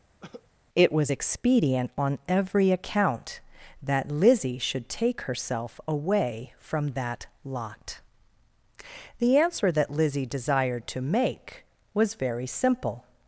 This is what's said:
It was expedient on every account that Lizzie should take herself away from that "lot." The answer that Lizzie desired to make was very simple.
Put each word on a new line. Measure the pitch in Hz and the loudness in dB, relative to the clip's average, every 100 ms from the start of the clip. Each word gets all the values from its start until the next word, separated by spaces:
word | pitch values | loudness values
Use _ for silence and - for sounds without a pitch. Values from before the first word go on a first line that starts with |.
| _ _ - - _ _ _ - | _ _ -20 -20 _ _ _ 2
It | 180 | 4
was | 156 143 | 4 0
expedient | 135 - - 240 254 151 127 127 - | -2 -4 -2 2 4 4 0 -2 -2
on | 139 143 - | -2 -2 0
every | 185 196 202 190 | 0 2 2 4
account | 185 - 208 185 117 - - - - - - | 2 0 0 0 0 -8 -16 -18 -20 -20 -10
that | 135 135 - | -2 0 0
Lizzie | 147 202 254 131 127 | 4 6 6 0 -4
should | - 131 117 | -4 -4 -6
take | - 233 247 | -2 -2 -2
herself | - 123 - 117 120 - - | -6 -6 -4 -4 -4 -10 -4
away | 151 156 208 127 113 123 _ | -2 0 0 0 -4 -12 _
from | - 156 147 | -6 -2 -2
that | 127 123 120 - _ | -2 -4 -6 -12 _
"lot." | 139 131 110 104 - - - _ _ _ _ _ _ - - - - - | -8 -6 -6 -10 -16 -16 -20 _ _ _ _ _ _ -20 -20 -18 -20 0
The | 240 269 | 4 4
answer | 339 - 190 | 4 2 2
that | 151 - | 2 0
Lizzie | 147 156 139 131 | 0 0 0 -4
desired | 139 123 135 131 123 - | -4 0 2 2 -2 -6
to | - | -6
make | 131 214 220 113 - - _ _ _ | -2 0 0 -4 -16 -20 _ _ _
was | 202 214 | -2 -2
very | - 127 117 | 0 -4 -2
simple. | 127 - 262 254 120 117 _ _ | -6 0 0 0 -2 -6 _ _